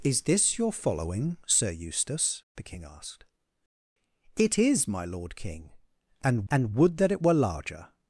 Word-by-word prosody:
"Is 135 Hz, -3 st, +1 dB
this 190 Hz, +7 st, +3 dB
your 230 Hz, -2 st, -2 dB
following, 110 Hz, -, -4 dB
Sir -, -, +4 dB
Eustace?" 80 Hz, -1 st, -2 dB
the -, -, -15 dB
king 90 Hz, -2 st, -16 dB
asked. 75 Hz, 0 st, -16 dB, 1.1 s
"It 220 Hz, -1 st, +2 dB
is, 250 Hz, +3 st, +3 dB
my 95 Hz, -4 st, -6 dB
lord 85 Hz, -1 st, -11 dB
king, 80 Hz, -3 st, -14 dB, 0.5 s
and 120 Hz, -7 st, -1 dB
and 125 Hz, -7 st, 0 dB
would 165 Hz, +6 st, +3 dB
that 195 Hz, 0 st, +2 dB
it 190 Hz, -4 st, -4 dB
were 170 Hz, 0 st, +4 dB
larger. 95 Hz, -, -3 dB
125 Hz, 155 wpm, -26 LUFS, -, 1.1 s, Sir